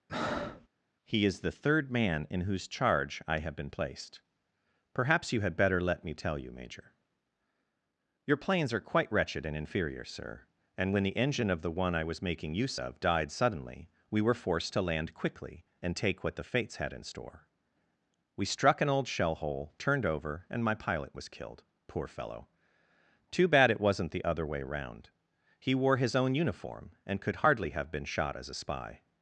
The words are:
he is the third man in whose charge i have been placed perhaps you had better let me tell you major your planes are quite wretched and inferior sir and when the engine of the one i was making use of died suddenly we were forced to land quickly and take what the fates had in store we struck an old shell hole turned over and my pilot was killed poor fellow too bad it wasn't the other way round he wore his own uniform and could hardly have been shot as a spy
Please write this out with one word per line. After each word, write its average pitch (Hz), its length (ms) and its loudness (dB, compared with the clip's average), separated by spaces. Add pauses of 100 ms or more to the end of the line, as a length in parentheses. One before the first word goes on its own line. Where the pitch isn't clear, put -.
(1040)
he 104 200 4
is 95 140 2
the 90 120 -2
third 147 400 0
man 90 380 2
in 92 120 -2
whose 95 260 -2
charge 78 600 0
i 80 120 0
have 78 160 -6
been 71 140 -8
placed - 520 -8 (720)
perhaps 151 380 0
you 110 100 2
had 90 140 0
better 95 240 4
let 87 240 0
me 80 100 -6
tell 76 240 -4
you 64 140 -10
major 62 420 -16 (1300)
your 143 120 4
planes 156 360 0
are 101 60 2
quite - 320 0
wretched 80 340 2
and 76 100 -2
inferior 76 480 -2
sir - 420 -12 (320)
and 95 160 2
when 101 100 4
the 98 120 0
engine 123 340 2
of 85 120 0
the 85 100 -2
one 90 240 2
i 80 80 0
was 80 180 -4
making 80 320 -2
use 113 260 -2
of 64 220 -8
died 80 320 2
suddenly 71 580 -2 (200)
we 107 120 2
were 113 120 4
forced 87 400 0
to 107 80 0
land 85 320 0
quickly - 520 -6 (160)
and 87 140 -2
take - 280 -2
what 80 120 -2
the 78 80 -8
fates - 340 -4
had 67 160 -4
in 62 100 -14
store - 440 -14 (880)
we 98 100 0
struck - 360 4
an 147 80 2
old 135 180 2
shell 82 280 0
hole 73 420 -4
turned 139 280 0
over 78 440 -2
and 120 140 -2
my 110 120 0
pilot 80 380 -4
was - 160 -12
killed - 340 -14 (240)
poor 76 200 -4
fellow 57 400 -10 (840)
too 180 160 4
bad 135 240 8
it 107 100 0
wasn't 101 300 2
the 95 120 -4
other 82 220 0
way 73 180 -4
round 65 460 -8 (500)
he 131 160 0
wore 135 220 4
his 123 180 2
own 131 200 4
uniform 98 560 -4 (140)
and 95 160 -2
could 101 160 -2
hardly 113 340 2
have 73 200 -4
been 73 140 -4
shot 73 300 -2
as 64 140 -10
a 67 60 -12
spy 60 460 -8 (200)